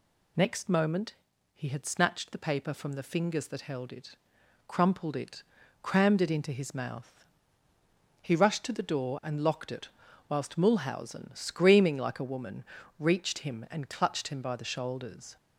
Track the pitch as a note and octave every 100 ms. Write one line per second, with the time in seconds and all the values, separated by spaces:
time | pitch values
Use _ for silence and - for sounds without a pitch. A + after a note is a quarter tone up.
0 | _ _ _ - G3+ - - E3+ D#3+ E3+
1 | A3+ _ _ _ _ _ C#3+ C#3 - -
2 | F3 - - - - C#3+ D#3 C#3 D3+ C#3
3 | - E3+ E3+ D#3+ - C#3 - C3 B2+ B2
4 | - - _ _ _ _ - - F3+ F#3
5 | D#3+ C#3 - - - _ - _ - F#3+
6 | G3+ G3+ E3+ D#3 D3 C3 C#3 C3+ A#2+ A#2
7 | - _ _ _ _ _ _ _ _ _
8 | _ _ - E3 G3+ - - A3+ F#3+ D3+
9 | B2+ C3+ D#3 D3 D#3 D3+ - A#2+ - _
10 | - - _ D3 - - F#3+ A3+ C3+ -
11 | - - - - - - F#3 G3+ F3+ C#3
12 | A#2+ - C3 C3 A2+ G#2+ - - - -
13 | D3+ F#3 - - D3+ A2+ - D#3+ C#3 -
14 | F3+ - - C#3 B2+ A#2+ B2 - B2+ B2+
15 | B2 F2+ - - _